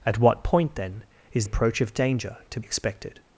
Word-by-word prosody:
At 115 -1 +1
what 120 +1 +6
point, 170 -4 +2
then, 95 +3 -8 0.3
is 120 -4 +1
approach 115 +2 +1
of 110 -4 -1
danger 130 -2 0
to - - -6
expected? - - -5
115 Hz, 180 wpm, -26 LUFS, 110-130 Hz, 0.3 s, what